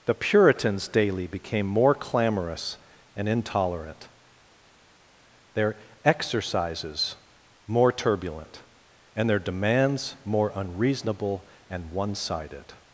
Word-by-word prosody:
The - - +2
Puritans 115 - +5
daily 100 -5 +1
became 100 +2 -4
more 115 +8 +5
clamorous 110 - -2 0.4
and 100 +1 -3
intolerant; 95 -8 -2 1.5
their 105 0 0 0.3
"Exercises" 80 -2 0 0.5
more 120 +3 +5
turbulent, 90 -9 -3 0.5
and 110 +1 0
their 105 -2 +3
demands 125 +9 +1
more 105 0 0
unreasonable 100 0 -2 0.3
and 90 -3 -8
one 100 +4 -3
sided. 80 -6 -6
100 Hz, 95 wpm, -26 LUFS, 90-115 Hz, 1.5 s, Puritans